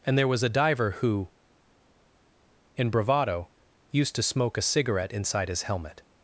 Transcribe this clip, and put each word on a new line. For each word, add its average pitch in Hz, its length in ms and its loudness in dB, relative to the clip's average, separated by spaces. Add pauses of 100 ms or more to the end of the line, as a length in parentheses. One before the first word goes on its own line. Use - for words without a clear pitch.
And 135 140 2
there 135 100 4
was 123 160 2
a 123 60 2
diver 123 420 2
who, 101 380 0 (1500)
in 120 140 0
bravado, 107 580 2 (420)
used 139 260 0
to 113 60 0
smoke 123 340 -2
a 107 60 -2
cigarette 107 500 -2
inside 98 360 -2
his 90 140 -4
helmet. 90 420 -6 (180)